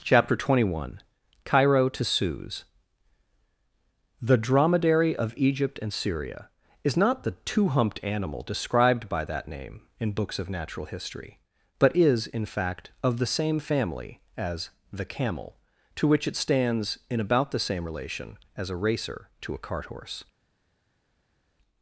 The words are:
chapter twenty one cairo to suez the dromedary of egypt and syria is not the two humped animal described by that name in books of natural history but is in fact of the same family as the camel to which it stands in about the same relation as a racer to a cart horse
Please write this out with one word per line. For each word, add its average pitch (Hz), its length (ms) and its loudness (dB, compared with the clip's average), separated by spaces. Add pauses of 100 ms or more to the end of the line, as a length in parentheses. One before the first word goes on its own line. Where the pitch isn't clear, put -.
chapter 120 320 6
twenty 113 400 2
one 69 280 -8 (420)
cairo 135 420 6
to 127 160 -2
suez 69 640 -4 (1500)
the 120 180 4
dromedary 160 800 4
of 113 220 -4
egypt 135 420 0
and 104 140 -4
syria 78 560 -4 (340)
is 139 140 2
not 226 240 2
the 104 120 -2 (120)
two 208 220 2
humped 127 360 2
animal 98 380 -4
described 120 680 2
by 82 180 -2
that 78 220 -6
name 69 380 -10 (140)
in 110 140 -2
books 101 260 -2
of 90 100 -6
natural 82 380 -6
history - 520 -10 (380)
but - 180 4
is 135 300 4
in 110 220 -4
fact 92 420 -4 (140)
of 120 160 2
the 123 80 0
same 156 320 0
family 87 640 -4 (120)
as 87 360 -6 (200)
the 98 140 -6
camel 80 540 -6 (380)
to 156 100 2
which 147 200 4
it - 80 -4
stands 120 600 0 (140)
in 120 80 0
about 120 320 2
the 123 80 -2
same 87 260 -2
relation 71 540 -8 (180)
as 98 140 -6
a 92 80 -6
racer - 520 -4 (120)
to - 120 -8
a 67 60 -6
cart - 280 -8
horse - 360 -12 (1600)